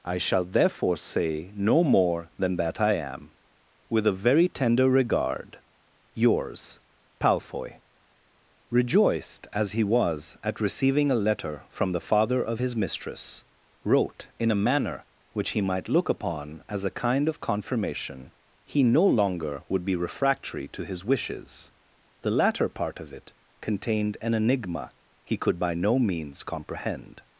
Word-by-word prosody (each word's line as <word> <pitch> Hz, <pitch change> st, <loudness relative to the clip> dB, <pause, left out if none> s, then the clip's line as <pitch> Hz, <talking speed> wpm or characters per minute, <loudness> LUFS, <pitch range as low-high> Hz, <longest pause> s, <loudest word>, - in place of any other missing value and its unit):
I 90 Hz, 0 st, -3 dB
shall 90 Hz, 0 st, +3 dB
therefore 90 Hz, -1 st, +2 dB
say 80 Hz, +3 st, -1 dB
no 105 Hz, -, +4 dB
more 85 Hz, -, +3 dB
than 95 Hz, -1 st, 0 dB
that 85 Hz, -1 st, -2 dB
I -, -, +5 dB
am, -, -, -6 dB, 0.6 s
with 110 Hz, -1 st, +1 dB
a 95 Hz, -, +3 dB
very 130 Hz, -, +5 dB
tender 130 Hz, -4 st, +3 dB
regard, 130 Hz, -, +1 dB, 0.5 s
Yours, -, -, 0 dB, 0.4 s
PALFOY" -, -, -1 dB, 0.9 s
Rejoiced 120 Hz, 0 st, +2 dB
as 105 Hz, -1 st, 0 dB
he 110 Hz, 0 st, +2 dB
was 100 Hz, -9 st, +1 dB
at -, -, -3 dB
receiving 140 Hz, +1 st, +3 dB
a 120 Hz, -4 st, +2 dB
letter 100 Hz, -9 st, -2 dB
from 95 Hz, -, -2 dB
the 85 Hz, -, -2 dB
father 110 Hz, +4 st, +2 dB
of 115 Hz, +1 st, -3 dB
his 125 Hz, -1 st, -1 dB
mistress, 100 Hz, -3 st, -1 dB, 0.4 s
wrote -, -, +1 dB
in 115 Hz, -1 st, +2 dB
a 100 Hz, -1 st, +1 dB
manner 120 Hz, -, 0 dB, 0.3 s
which -, -, -1 dB
he 105 Hz, -, 0 dB
might 95 Hz, -1 st, -2 dB
look -, -, +2 dB
upon 75 Hz, -1 st, -4 dB
as 100 Hz, -2 st, -3 dB
a 95 Hz, -, 0 dB
kind 135 Hz, +5 st, +1 dB
of 155 Hz, -, -3 dB
confirmation 100 Hz, -, -3 dB, 0.3 s
he 145 Hz, -, +1 dB
no 130 Hz, +10 st, +5 dB
longer 90 Hz, -, +1 dB
would 95 Hz, -2 st, -1 dB
be 95 Hz, -2 st, 0 dB
refractory 135 Hz, +11 st, -1 dB
to -, -, -7 dB
his 95 Hz, -1 st, -6 dB
wishes, 130 Hz, +1 st, -3 dB, 0.5 s
the -, -, -1 dB
latter -, -, +2 dB
part -, -, -5 dB
of -, -, -12 dB
it -, -, -15 dB, 0.3 s
contained 105 Hz, 0 st, -1 dB
an 115 Hz, 0 st, -1 dB
enigma 110 Hz, -5 st, 0 dB, 0.3 s
he -, -, -2 dB
could -, -, 0 dB
by 90 Hz, -1 st, 0 dB
no 105 Hz, +9 st, +2 dB
means 85 Hz, -, -1 dB
comprehend. -, -, -7 dB
105 Hz, 150 wpm, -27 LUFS, 90-120 Hz, 0.9 s, I